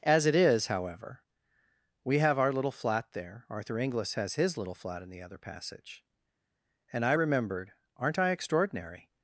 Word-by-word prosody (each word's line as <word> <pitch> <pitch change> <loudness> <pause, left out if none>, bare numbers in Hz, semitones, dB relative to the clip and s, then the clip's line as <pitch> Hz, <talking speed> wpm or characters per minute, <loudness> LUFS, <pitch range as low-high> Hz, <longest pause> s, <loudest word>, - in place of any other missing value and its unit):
As 155 0 +5
it 155 0 +4
is, 115 - +5
however, 90 -2 -6 0.8
we 135 +3 +2
have 150 -2 +4
our 135 +1 +4
little 135 +1 -1
flat 115 -3 -3
there, 100 +7 -11
Arthur 110 +1 -7
Inglis 120 -5 -2
has 100 -3 -3
his 170 +4 +1
little 90 -2 -6
flat 90 0 -10
in 90 - -17
the 90 -1 -15
other 90 - -15
passage; - - -13 0.9
and 120 - -2
I 130 +4 +4
remembered 125 - 0 0.2
(aren't 155 +5 -2
I 185 0 +3
extraordinary?) 155 - -3
120 Hz, 170 wpm, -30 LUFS, 95-150 Hz, 0.9 s, As